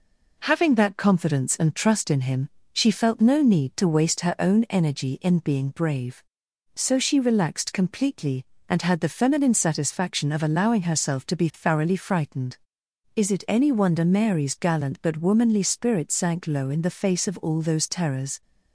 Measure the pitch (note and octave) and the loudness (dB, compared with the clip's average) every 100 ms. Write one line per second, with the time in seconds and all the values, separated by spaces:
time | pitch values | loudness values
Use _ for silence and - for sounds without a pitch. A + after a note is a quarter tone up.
0 | _ _ _ _ - D#4 E4+ A3+ G#3 - | _ _ _ _ -2 2 4 4 2 2
1 | G3+ F3+ E3 C#3+ C3 - D#3+ - A3 G#3 | 2 2 2 0 -2 0 0 2 0 0
2 | - C#3+ C3 C3 C#3 - _ - A3+ F#3+ | 0 0 0 -2 -4 -10 _ 0 0 2
3 | A3+ A3 A3 D4 C4+ F3+ C3 - F#3 D#3 | -2 4 4 4 4 4 0 0 2 2
4 | D#3+ - F3 - F3 G#3 A#3 G3 D#3 C#3 | 0 0 -2 0 2 2 2 0 0 -2
5 | C3 C3+ F3+ F3 D#3+ C#3 C#3 - E3 C3+ | -6 -2 0 0 2 -2 -2 -2 -2 -2
6 | B2 - _ _ _ _ _ - - C4 | -6 -12 _ _ _ _ _ -8 -2 0
7 | - C#4+ B3 A3 D#3+ - - - F3+ - | 2 0 2 2 0 -2 -6 -2 -2 0
8 | C#4 - D3 C3 - - _ F3 E3+ F3 | -4 -2 -4 -4 -8 -20 _ -2 0 0
9 | E3 - B3 D4+ C#4 A3 E3+ D3+ D3 - | -2 0 0 2 2 2 0 0 -4 -4
10 | F3+ - D3 D3 D#3 D#3+ G#3+ A#3 E3+ D#3 | -4 -2 -2 0 0 2 2 0 0 -2
11 | - C3+ - F3+ E3 - F3 D#3 D#3+ F#3 | -2 -4 -4 -2 -2 -2 0 0 0 -2
12 | - F#3 D3 C#3 B2+ - _ _ _ _ | -2 -2 -2 -6 -8 -10 _ _ _ _
13 | _ - G3+ F#3+ - G#3+ D4 A3 F#3+ E3 | _ -4 -2 -2 0 0 2 2 2 2
14 | E3+ G3 A3+ F3 C#3 - F3+ D#3+ C#3 - | 2 2 2 0 -2 -2 -2 0 -2 -4
15 | E3 D#3 F3 A3 A#3 G#3+ F3+ - A#3+ G3+ | -4 -2 0 2 2 2 0 -2 -2 -2
16 | D3 - F3 E3+ D#3+ C#3+ C3+ D3+ E3+ - | -2 -2 -2 -2 -4 -4 -2 -2 -4 -2
17 | G3+ F3+ - F3 E3 D#3+ D#3+ D#3+ - - | -2 0 -4 -4 -4 -2 -2 -2 -4 -4
18 | E3 C3 C#3 - _ _ _ | -4 -4 -6 -10 _ _ _